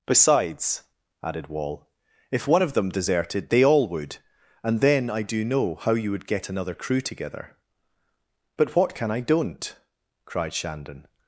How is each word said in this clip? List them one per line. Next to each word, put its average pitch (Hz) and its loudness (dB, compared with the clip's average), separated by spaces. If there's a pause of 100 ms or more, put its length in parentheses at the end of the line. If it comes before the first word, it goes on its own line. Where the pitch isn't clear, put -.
"Besides," 123 2 (400)
added 78 -6
Wall, 76 -6 (440)
"if 131 -2
one 175 4
of 156 0
them 98 2
deserted 90 -2
they 123 6
all 139 4
would, 78 -8 (440)
and 113 0
then 135 4
I 107 -4
do 110 -4
know 113 0
how 113 0
you 107 0
would 98 -6
get 101 -2
another 92 -4
crew 131 -2
together." - -10 (1000)
"But 147 0
what 185 2
can 110 -4
I 113 -2
don't?" 123 -2 (500)
cried 82 -4
Shandon. 76 -8 (180)